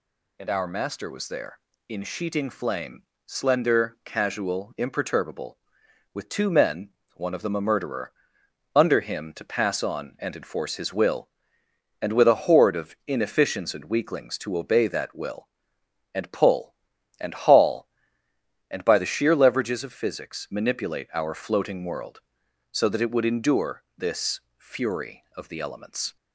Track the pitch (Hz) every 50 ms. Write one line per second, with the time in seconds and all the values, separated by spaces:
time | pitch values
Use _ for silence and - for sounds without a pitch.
0 | _ _ _ _ _ _ _ _ 98 101 101 95 92 87 90 101 123 143 - -
1 | 104 85 67 67 - - 87 67 55 50 - _ _ _ _ _ _ - 113 101
2 | 98 - - - 175 165 - 151 139 127 - - 123 117 101 87 78 65 62 -
3 | _ _ _ _ _ - - - - 131 127 123 117 120 117 113 113 113 113 _
4 | _ - - 113 104 101 95 107 98 92 90 95 101 110 - - 117 131 - 143
5 | 139 - - 110 87 76 69 - 65 62 - _ _ _ _ _ _ _ _ _
6 | _ _ _ 101 - _ - - 208 202 175 151 120 87 76 85 101 98 _ _
7 | _ _ _ - 85 90 90 87 95 104 101 101 101 107 107 101 90 76 65 65
8 | 64 - _ _ _ _ _ _ _ _ _ _ _ _ _ 143 160 170 143 113
9 | 95 110 98 78 78 80 76 - - - - - 113 101 95 - - 101 82 73
10 | 73 69 _ _ 98 95 87 82 - - - 90 78 - - - 90 85 90 101
11 | 110 92 71 60 - _ _ _ _ _ _ _ _ _ _ _ _ _ _ _
12 | 117 104 110 120 117 113 113 - - - 170 147 117 101 82 85 80 - - _
13 | _ - 139 120 107 - - - 147 - - 107 87 - - 78 71 82 107 117
14 | 110 - 92 76 62 60 - - - 107 92 85 82 - 110 120 117 98 85 78
15 | 69 - _ 78 78 69 57 - - _ _ _ _ _ _ _ _ _ _ _
16 | _ _ - 98 90 - - - 160 123 82 65 - _ _ _ _ _ _ _
17 | _ _ _ _ - 87 - - - - 143 120 90 76 60 - - _ _ _
18 | _ _ _ _ _ _ _ _ _ _ _ _ _ _ - 95 - 113 107 98
19 | 90 - - - 143 151 165 143 135 127 120 131 123 117 123 113 135 127 - -
20 | - 101 80 - 73 _ - - - _ 98 104 107 120 123 123 107 87 78 71
21 | 67 _ - 80 80 78 78 - - - 107 101 92 - 98 90 90 87 82 67
22 | 58 - _ - _ _ _ _ _ _ _ _ _ _ - - 113 107 98 104
23 | 117 113 120 117 113 117 120 117 113 147 143 107 82 71 65 - _ _ _ -
24 | 92 87 78 - - - - - _ _ _ _ _ - - - 127 110 92 80
25 | 67 55 52 _ _ _ _ 92 78 - 87 80 76 71 62 58 - - - -
26 | - - _ _ _ _